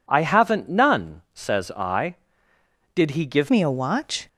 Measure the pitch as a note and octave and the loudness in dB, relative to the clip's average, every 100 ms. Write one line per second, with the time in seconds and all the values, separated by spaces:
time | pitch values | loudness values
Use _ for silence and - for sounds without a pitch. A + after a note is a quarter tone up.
0 | - C#3+ D#3 G#3 A#3 G#3 G#2 F#3 C#4+ F#3 | 2 0 4 2 4 0 -2 2 2 2
1 | D#2+ D#2 _ - - G2+ F#2 G2+ F#2 F#2 | -4 -16 _ -14 -4 -4 -4 -8 -4 -2
2 | E3 F3 _ _ _ _ _ _ _ - | -4 -10 _ _ _ _ _ _ _ -2
3 | D#3 C#3+ C#3+ C#3+ C#3+ A#3+ D#3+ C3 C3 A#3 | 0 -2 0 0 2 2 2 -2 -2 -4
4 | - - - | -4 -10 -10